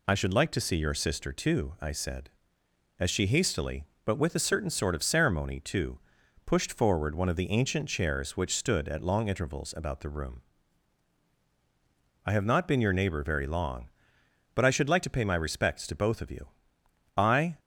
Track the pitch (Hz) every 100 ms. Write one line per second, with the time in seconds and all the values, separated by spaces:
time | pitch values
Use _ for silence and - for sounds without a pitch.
0 | - 98 98 101 156 - - 85 78 73
1 | - 73 71 71 - 160 69 76 76 78
2 | - 65 69 _ _ _ _ _ _ _
3 | 90 - 95 143 185 - 67 65 - _
4 | - 117 165 160 - 196 190 - 98 82
5 | - 160 156 80 69 67 - 104 67 64
6 | _ _ _ _ - 175 - - 113 85
7 | 76 78 92 87 85 107 135 156 147 -
8 | 82 69 67 - 90 - - 95 73 76
9 | 90 101 110 95 78 73 - - 80 67
10 | 78 73 67 64 _ _ _ _ _ _
11 | _ _ _ _ _ _ _ _ _ _
12 | _ _ - 104 101 147 180 135 107 92
13 | 98 78 71 76 69 85 78 62 60 _
14 | _ _ _ _ _ - 127 - 143 180
15 | - 135 104 87 78 - 98 - - 76
16 | 104 113 - - - _ _ _ _ _
17 | _ - 107 131 165 151